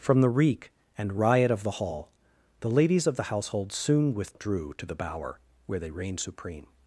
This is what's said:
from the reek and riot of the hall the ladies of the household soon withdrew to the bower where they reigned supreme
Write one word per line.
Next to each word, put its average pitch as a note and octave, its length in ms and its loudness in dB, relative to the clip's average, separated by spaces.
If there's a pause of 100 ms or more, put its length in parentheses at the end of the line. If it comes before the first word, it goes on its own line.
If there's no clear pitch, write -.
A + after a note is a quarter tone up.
from C3 200 6
the B2+ 80 6
reek C3 420 0 (260)
and G2 240 -2
riot A#2+ 320 4
of G2+ 140 0
the G#2 80 -2
hall E2+ 400 -8 (480)
the A#2 100 -2
ladies E3 380 4
of C3 80 0
the A2+ 80 -4 (100)
household G2+ 380 -4
soon D3 420 2
withdrew F#2 600 -4
to - 120 -12
the E2 80 -8
bower D#2 460 -8 (260)
where F#2 140 -4
they E2 100 -8
reigned F2+ 300 -6
supreme E2+ 480 -12 (180)